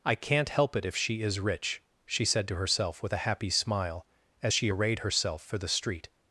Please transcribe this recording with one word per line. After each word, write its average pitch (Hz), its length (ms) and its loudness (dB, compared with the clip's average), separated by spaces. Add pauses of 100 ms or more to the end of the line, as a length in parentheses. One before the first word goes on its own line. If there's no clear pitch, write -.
I 117 120 4
can't 147 340 0
help - 260 2
it 95 100 0
if 95 100 -2
she 110 260 -2
is 101 180 0
rich," - 440 -2 (220)
she - 200 0
said 101 220 2
to 98 80 -2
herself, 90 480 0
with 104 100 -2
a 101 40 0
happy 104 320 0
smile, 90 560 0 (360)
as 113 120 2
she 110 180 2
arrayed 107 320 2
herself 90 440 -2
for - 140 -6
the 92 120 -4
street. - 400 -4 (220)